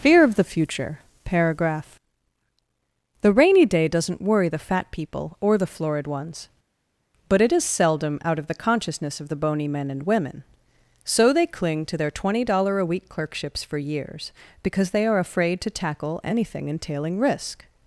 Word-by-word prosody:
Fear 325 Hz, +4 st, +9 dB
of 270 Hz, -7 st, +5 dB
the 200 Hz, -2 st, +3 dB
Future 155 Hz, -3 st, -4 dB, 0.2 s
paragraph 165 Hz, -3 st, -1 dB, 1.2 s
"The 205 Hz, -, +7 dB
rainy 335 Hz, -, +8 dB
day" 170 Hz, -6 st, +3 dB
doesn't 170 Hz, +2 st, -2 dB
worry 200 Hz, -3 st, +2 dB
the 155 Hz, -, -4 dB
fat 185 Hz, +4 st, -3 dB
people 160 Hz, +2 st, -9 dB
or 210 Hz, +1 st, +3 dB
the 185 Hz, -, 0 dB
florid 150 Hz, -3 st, -4 dB
ones, 145 Hz, +2 st, -8 dB, 0.8 s
but 195 Hz, +1 st, +4 dB
it 230 Hz, -, +6 dB
is 345 Hz, -3 st, +3 dB
seldom 155 Hz, -4 st, +1 dB
out 165 Hz, -1 st, 0 dB
of 150 Hz, -, -7 dB
the 165 Hz, -, -4 dB
consciousness 165 Hz, -10 st, -2 dB
of 150 Hz, -, -12 dB
the 155 Hz, -, -5 dB
bony 150 Hz, 0 st, -2 dB
men 145 Hz, -1 st, -4 dB
and 135 Hz, +1 st, -8 dB
women. 220 Hz, +2 st, -1 dB, 0.6 s
So 235 Hz, +4 st, +5 dB
they 340 Hz, +2 st, +3 dB
cling 160 Hz, -, -3 dB
to 170 Hz, -, -5 dB
their 150 Hz, -2 st, -2 dB
twenty 220 Hz, +6 st, -1 dB
dollar 195 Hz, -2 st, +1 dB
a 190 Hz, -, +1 dB
week 175 Hz, +2 st, -4 dB
clerkships 155 Hz, -3 st, -6 dB
for 150 Hz, -, -6 dB
years 145 Hz, +1 st, -7 dB, 0.3 s
because 190 Hz, -1 st, -1 dB
they 210 Hz, +1 st, +1 dB
are 215 Hz, -3 st, +3 dB
afraid 180 Hz, 0 st, -1 dB
to 220 Hz, -, -3 dB
tackle 155 Hz, -1 st, -5 dB
anything 220 Hz, -9 st, -3 dB
entailing 155 Hz, +3 st, -5 dB
risk. 280 Hz, +3 st, -2 dB
170 Hz, 175 wpm, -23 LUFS, 155-205 Hz, 1.2 s, Fear